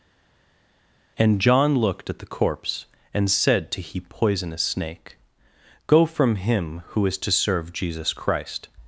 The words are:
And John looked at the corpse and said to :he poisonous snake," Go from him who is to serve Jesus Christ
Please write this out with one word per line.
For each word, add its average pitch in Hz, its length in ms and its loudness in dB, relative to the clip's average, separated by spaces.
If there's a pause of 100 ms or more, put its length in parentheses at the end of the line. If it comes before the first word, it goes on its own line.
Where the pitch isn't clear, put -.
(1160)
And 107 240 4
John 135 360 4
looked 107 320 0
at 90 100 -8
the - 60 -14
corpse - 600 -4 (260)
and 101 180 0
said 101 400 0
to - 100 -6
:he 90 200 -8
poisonous 92 640 -2
snake," - 580 -8 (680)
Go 160 180 6
from 127 300 0
him 92 520 -2
who 104 180 0
is 92 120 -2
to - 120 -6
serve 87 420 -2
Jesus 82 400 -4
Christ - 560 -6 (200)